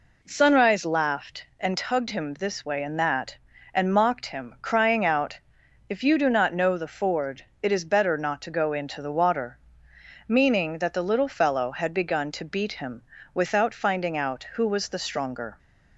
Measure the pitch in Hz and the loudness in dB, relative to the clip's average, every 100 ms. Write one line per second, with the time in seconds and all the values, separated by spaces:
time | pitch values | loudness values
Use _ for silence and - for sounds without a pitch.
0 | _ _ - - 285 277 240 202 165 160 | _ _ -16 4 6 8 6 4 0 0
1 | 151 143 - - - _ 190 185 - 254 | 0 -2 -6 -18 -20 _ -2 -2 -2 -2
2 | 226 202 147 143 196 - 147 143 143 156 | -2 -4 -6 -6 -6 -6 -6 -4 -4 0
3 | 165 135 - - _ - - - 185 202 | 0 0 -4 -16 _ -20 -4 -2 2 4
4 | 226 247 - 139 120 - - 226 220 226 | 4 0 -8 -10 -12 -14 -2 2 2 2
5 | 180 151 143 - _ _ _ _ _ 196 | 2 2 -2 -8 _ _ _ _ _ -2
6 | 269 311 277 226 185 175 185 180 160 - | 2 4 4 4 2 2 2 0 -6 -2
7 | 196 165 139 131 - _ 202 196 165 202 | -2 0 -2 -8 -18 _ -2 0 2 2
8 | 190 151 151 143 - 165 156 147 143 - | 2 0 -2 -6 -6 -2 0 -2 -6 -8
9 | 143 147 180 160 123 123 - - - - | -6 2 2 2 -6 -12 -20 -20 -20 -20
10 | - - - 240 269 214 160 160 170 185 | -20 -20 0 2 4 2 -2 -2 -2 -2
11 | 180 233 277 - 156 135 123 135 165 170 | 0 0 0 2 2 2 -2 -2 -2 -2
12 | 175 160 147 - 160 196 208 - 135 117 | 0 -2 -2 -8 -6 -4 -4 -6 -10 -10
13 | _ - - - 175 208 226 - 208 190 | _ -20 -8 -2 0 2 0 0 -2 0
14 | 175 156 139 127 - - 226 202 - 185 | -2 -2 -4 -6 -10 -2 -2 -2 -4 -8
15 | - 147 131 123 113 - _ _ _ | -6 -6 -6 -6 -10 -12 _ _ _